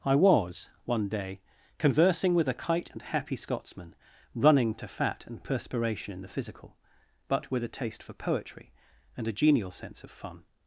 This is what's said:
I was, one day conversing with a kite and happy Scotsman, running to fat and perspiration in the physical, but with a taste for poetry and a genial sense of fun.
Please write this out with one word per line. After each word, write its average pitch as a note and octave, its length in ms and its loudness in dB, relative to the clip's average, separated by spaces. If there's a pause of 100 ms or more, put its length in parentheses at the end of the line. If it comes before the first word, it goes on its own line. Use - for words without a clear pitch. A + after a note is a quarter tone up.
I C#3 120 4
was, C#3 540 4 (160)
one A2+ 220 0
day G2 340 -4 (360)
conversing F3 580 4
with E3+ 120 2
a B2+ 60 0
kite - 380 -2
and - 100 -12
happy C3+ 360 -4
Scotsman, - 580 -8 (380)
running B2 400 6
to - 120 -10
fat - 400 -4
and A#2 160 -12
perspiration A#2 720 -4
in F#2 80 -8
the F#2 60 -12
physical, - 480 -10 (520)
but C3+ 220 -2
with A#2+ 140 -2
a A2+ 60 -6
taste - 340 -8
for - 80 -16
poetry - 600 -6 (440)
and A2+ 120 -4
a A2+ 40 -2
genial A#2+ 380 2
sense - 320 -14
of - 80 -18
fun. F2 340 -14 (220)